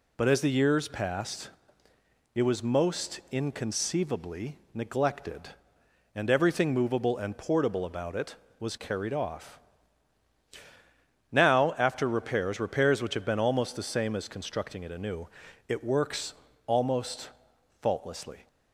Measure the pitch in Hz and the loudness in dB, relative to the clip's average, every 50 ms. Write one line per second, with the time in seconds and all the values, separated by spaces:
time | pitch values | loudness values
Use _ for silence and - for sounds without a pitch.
0 | _ _ _ - 113 127 139 131 147 143 131 131 135 143 147 156 147 - - - | _ _ _ 2 4 4 4 6 4 2 4 6 6 6 4 2 0 -4 -4 -4
1 | 107 90 90 95 107 - - - - - - _ _ _ _ _ _ _ _ _ | -2 -2 -2 -4 -6 -6 -8 -12 -12 -16 -18 _ _ _ _ _ _ _ _ _
2 | _ _ _ _ _ _ _ 117 120 123 120 104 113 120 123 135 165 180 170 - | _ _ _ _ _ _ _ 2 2 2 2 2 0 2 4 4 4 4 0 -2
3 | - - - - - - - 131 143 147 135 - 120 110 104 - - - - 175 | -8 -8 -10 -16 -12 -4 -4 -2 -2 -2 -4 -4 -4 -4 -2 -2 -4 -2 0 -2
4 | 180 147 123 92 82 87 82 87 107 139 151 - _ _ - 113 117 110 - 127 | 0 0 -2 -4 -4 -10 -8 -8 -8 -10 -10 -14 _ _ -8 -8 -8 -4 0 0
5 | 143 139 135 - - 87 76 73 - - - _ _ _ _ _ _ _ _ _ | 0 0 0 -2 -10 -10 -10 -10 -14 -18 -20 _ _ _ _ _ _ _ _ _
6 | _ _ _ 104 107 107 127 139 165 175 160 - 175 156 131 127 123 117 131 123 | _ _ _ -4 2 4 4 6 4 2 4 2 0 2 2 2 2 2 2 2
7 | 117 120 120 - 104 101 101 - - - 156 160 143 113 95 95 90 87 85 87 | 2 0 0 0 -4 -6 -6 -8 -2 0 2 2 2 2 0 -2 -4 -4 -6 -6
8 | 87 87 87 110 147 - - - _ _ _ _ 113 113 - - - - 107 95 | -8 -4 -4 -6 -6 -6 -10 -20 _ _ _ _ -8 -8 -6 -8 -6 -4 -4 -2
9 | 98 113 135 147 123 85 80 78 - - - - _ _ _ _ _ _ _ _ | -2 -2 -2 -2 -2 -4 -6 -10 -14 -18 -20 -20 _ _ _ _ _ _ _ _
10 | _ _ _ _ _ _ _ _ _ _ - - - - - - _ _ _ _ | _ _ _ _ _ _ _ _ _ _ -20 -20 -20 -20 -20 -20 _ _ _ _
11 | _ _ _ _ _ _ - 131 170 156 131 127 139 156 - - 123 131 - - | _ _ _ _ _ _ 4 6 8 8 8 6 6 4 2 2 0 0 2 0
12 | 139 123 113 113 - - 127 107 90 95 101 - 113 98 - 139 139 139 139 - | 0 0 0 0 -2 0 -2 0 0 0 -2 -4 -4 -2 0 2 4 4 4 2
13 | 123 110 - 113 95 117 110 107 110 120 131 131 120 - - 117 104 - - 120 | 0 -4 -4 -2 -2 0 0 2 2 2 2 0 -2 -2 -4 -8 -8 -4 -2 -2
14 | 110 110 107 98 - - - 101 92 - - 110 98 - - 95 90 82 85 87 | -2 0 -2 -4 -6 -8 -12 -10 -10 -6 -6 -6 -6 -6 -8 -10 -10 -8 -8 -6
15 | 98 107 92 82 85 - - - - - - _ _ - 120 - - 117 131 143 | -6 -6 -6 -6 -8 -12 -16 -20 -20 -20 -20 _ _ -4 -4 -2 0 0 2 2
16 | 147 - - - - - - - - _ _ _ _ - 117 123 127 131 131 127 | 2 0 -4 -8 -8 -10 -12 -16 -20 _ _ _ _ 0 2 2 2 2 0 -2
17 | 120 - - - - - - _ _ _ _ _ _ _ _ _ - 117 92 - | -2 -6 -10 -12 -14 -16 -18 _ _ _ _ _ _ _ _ _ 0 0 0 0
18 | - 85 82 - - 78 69 - - _ _ _ _ _ | -4 -10 -12 -10 -12 -14 -14 -16 -20 _ _ _ _ _